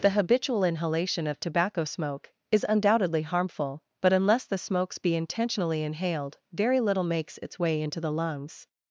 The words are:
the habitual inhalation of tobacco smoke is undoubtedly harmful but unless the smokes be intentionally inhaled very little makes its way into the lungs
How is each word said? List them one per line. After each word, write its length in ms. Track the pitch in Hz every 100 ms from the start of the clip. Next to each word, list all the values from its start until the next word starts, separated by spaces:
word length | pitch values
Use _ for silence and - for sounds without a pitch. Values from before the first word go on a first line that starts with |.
the 80 | 202
habitual 540 | 202 175 254 - 226
inhalation 640 | 185 165 165 160 185 - 156
of 120 | 147
tobacco 440 | 170 170 190 175
smoke 500 | 156 - 147 139 - _ _
is 140 | 214 -
undoubtedly 540 | 214 202 220 180 160
harmful 640 | 156 175 180 - 139 143 _ _
but 100 | 185
unless 360 | 185 190 240 -
the 100 | 190
smokes 400 | - 180 185 -
be 180 | 180
intentionally 680 | 165 165 - 233 - 170 156
inhaled 560 | 156 156 180 160 143 - _
very 280 | 165 220 262
little 240 | 220 190
makes 340 | 175 165 151 -
its 220 | 170 -
way 200 | 170 156
into 180 | 151 160
the 100 | 156
lungs 540 | 156 165 143 143 - - _ _